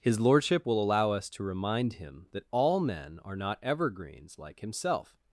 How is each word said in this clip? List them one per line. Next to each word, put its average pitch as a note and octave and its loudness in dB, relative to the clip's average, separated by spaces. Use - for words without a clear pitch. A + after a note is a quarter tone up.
His A2+ 4
lordship C#3+ 6
will A2+ 2
allow G#2 4
us G2+ -2
to - -10
remind G2+ -2
him D2 -14
that - -8
all D3 2
men E2 -4
are G2 -10
not G2 -4
evergreens F#2+ -6
like D2+ -16
himself. A2 -6